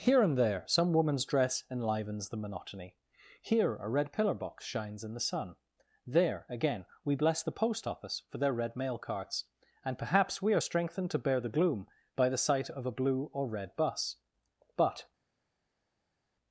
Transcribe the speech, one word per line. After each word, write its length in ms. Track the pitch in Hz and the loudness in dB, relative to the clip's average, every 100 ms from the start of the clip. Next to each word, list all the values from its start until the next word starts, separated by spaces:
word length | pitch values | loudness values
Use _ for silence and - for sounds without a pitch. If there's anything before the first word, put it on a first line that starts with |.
Here 220 | - 269 | 6 6
and 120 | 196 | 6
there 280 | 131 113 95 | 4 4 2
some 280 | - - 175 | 0 2 4
woman's 320 | 160 156 143 | 4 4 0
dress 380 | - 139 127 - - | 2 2 2 0 -4
enlivens 600 | 127 113 107 104 104 98 | -2 0 0 -2 -6 -6
the 80 | 110 | -6
monotony; 600 | 104 95 - 98 92 _ _ _ - - | -4 -6 -8 -12 -12 _ _ _ -20 -20
here 320 | - 226 170 | 0 2 2
a 120 | 110 107 | 0 0
red 240 | 135 147 | 0 0
pillar 220 | - 180 | 0 0
box 320 | 110 92 - | 0 -6 -8
shines 380 | - 113 107 104 | -8 -6 -6 -8
in 100 | 107 | -8
the 60 | 117 | -4
sun; 380 | - 170 95 - _ _ _ _ - | -4 -4 -6 -12 _ _ _ _ 0
there, 400 | 143 175 90 - | 2 2 -2 -8
again, 380 | 120 151 107 - - | -2 0 -2 -6 -8
we 80 | 147 | -2
bless 300 | 139 156 160 | 2 2 2
the 80 | - | -4
Post 340 | - 233 220 | 0 0 0
Office 380 | - 92 98 - _ | -6 -8 -8 -10 _
for 80 | 123 | -2
their 120 | 139 | 0
red 240 | 117 117 | 0 -4
mail 220 | 127 131 120 | -4 -4 -4
carts, 460 | - 101 95 - - _ _ _ | -6 -6 -6 -10 -10 _ _ _
and 140 | 135 127 | -6 -4
perhaps 420 | 123 190 190 - | 0 2 2 0
we 140 | 208 | 2
are 60 | 196 | 2
strengthened 520 | - 170 170 - 185 | 2 -2 -2 -4 -2
to 80 | 139 | 0
bear 220 | 139 131 | 2 0
the 80 | 117 | 0
gloom 400 | 127 175 113 92 _ _ | 2 2 2 -6 _ _
by 140 | - 127 | 0 2
the 80 | 127 | 2
sight 340 | - 139 131 | 2 0 -2
of 160 | 139 127 | -6 -6
a 60 | |
blue 360 | 117 131 131 151 | 0 0 0 -2
or 160 | 139 131 | -4 -4
red 260 | 107 95 | -4 -6
bus. 460 | - 151 - - - _ _ _ _ _ - | -2 -2 -2 -8 -10 _ _ _ _ _ 0
But 300 | 143 - - _ _ _ _ _ _ _ _ _ _ _ _ _ _ | 0 0 -18 _ _ _ _ _ _ _ _ _ _ _ _ _ _